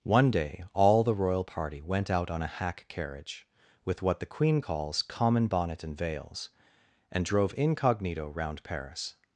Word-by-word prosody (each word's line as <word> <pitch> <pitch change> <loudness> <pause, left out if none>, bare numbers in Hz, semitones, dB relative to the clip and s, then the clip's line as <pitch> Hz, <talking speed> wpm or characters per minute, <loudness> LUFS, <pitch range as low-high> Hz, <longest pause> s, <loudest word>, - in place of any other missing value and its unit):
One 125 +3 +6
day 90 -1 -2
all 100 +4 +7
the 115 -1 +2
royal 95 -1 +1
party 75 -5 -6
went 95 +5 -2
out 90 -2 0
on 80 -1 -3
a 80 - -2
hack - - -6
carriage, 70 0 -8 0.4
with - - -3
what - - +1
the - - -6
queen 155 0 +2
calls 75 - -1
"common 115 0 +2
bonnet 85 -4 -2
and 80 -2 -8
veils," 80 -5 -6 0.6
and 90 -1 0
drove 100 +1 +2
incognito 115 - +1
round 75 -1 -6
Paris. 70 0 -7
90 Hz, 165 wpm, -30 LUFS, 80-110 Hz, 0.6 s, all